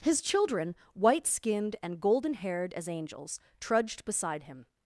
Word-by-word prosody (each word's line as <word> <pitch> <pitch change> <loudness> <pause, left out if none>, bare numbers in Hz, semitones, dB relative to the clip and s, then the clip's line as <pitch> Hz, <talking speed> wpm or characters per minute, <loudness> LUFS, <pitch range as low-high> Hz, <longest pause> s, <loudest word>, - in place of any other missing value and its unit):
His 320 -1 +4
children, 200 - +1 0.2
white 230 - +5
skinned 210 -1 +1
and 175 -1 -7
golden 255 - +3
haired 180 - -4
"as 170 0 -7
angels," 160 -2 -7 0.2
trudged 225 0 +1
beside 165 -8 -2
him. 130 -3 -17
200 Hz, 150 wpm, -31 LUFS, 170-230 Hz, 0.2 s, white